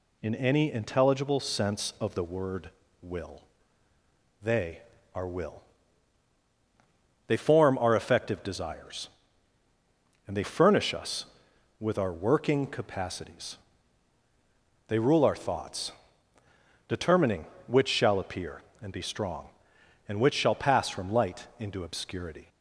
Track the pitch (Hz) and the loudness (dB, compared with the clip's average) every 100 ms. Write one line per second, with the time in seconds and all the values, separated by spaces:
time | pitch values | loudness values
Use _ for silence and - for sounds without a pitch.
0 | _ _ 110 117 127 147 151 123 107 135 | _ _ -6 0 2 4 2 -2 -2 4
1 | 135 135 139 139 - - 101 104 - - | 4 4 0 -2 -2 -2 0 -2 -6 -4
2 | 107 - 85 92 95 92 85 _ _ _ | -4 -4 -6 -6 -4 -6 -10 _ _ _
3 | 90 87 78 71 _ _ _ _ _ _ | -10 -8 -8 -16 _ _ _ _ _ _
4 | _ _ _ _ 104 117 85 82 - _ | _ _ _ _ 0 0 0 -10 -20 _
5 | _ 92 92 90 78 - _ _ _ _ | _ -8 -6 -4 -6 -10 _ _ _ _
6 | _ _ _ _ _ _ _ _ _ _ | _ _ _ _ _ _ _ _ _ _
7 | _ _ - 113 - 156 147 131 117 110 | _ _ -2 0 6 8 6 6 4 2
8 | - 120 - 104 101 90 82 71 - - | 4 2 2 -6 -6 -8 -8 -10 -14 -14
9 | - _ _ _ _ _ _ _ _ _ | -14 _ _ _ _ _ _ _ _ _
10 | _ _ - 101 92 - 180 175 - 80 | _ _ -8 -6 -6 4 4 6 0 -6
11 | - - - _ _ _ _ _ 110 104 | -8 -10 -12 _ _ _ _ _ -4 -2
12 | 95 82 101 151 151 143 139 - 101 - | -4 -2 2 2 2 -2 -2 -8 -8 -8
13 | 90 - 80 87 - - _ _ _ _ | -8 -8 -14 -14 -16 -16 _ _ _ _
14 | _ _ _ _ _ _ _ _ _ 110 | _ _ _ _ _ _ _ _ _ 0
15 | 117 160 123 85 - 85 - - - - | 4 4 4 2 -6 -6 -8 -10 -10 -12
16 | _ _ _ _ _ _ _ _ _ 120 | _ _ _ _ _ _ _ _ _ -2
17 | - 180 135 92 78 - - 123 131 - | 4 4 4 0 -6 -18 2 2 2 2
18 | 117 98 87 101 82 67 _ _ 104 90 | 4 2 -2 -8 -10 -12 _ _ -12 -10
19 | - - 101 76 - _ _ _ _ _ | -10 -6 -6 -6 -12 _ _ _ _ _
20 | - 104 139 - 123 110 - 127 - - | -8 0 0 2 0 2 2 2 2 -8
21 | 92 113 98 - - - 104 95 85 - | -2 0 0 -4 -18 -10 -8 -6 -8 -10
22 | - 92 87 80 - _ | -8 -8 -10 -12 -20 _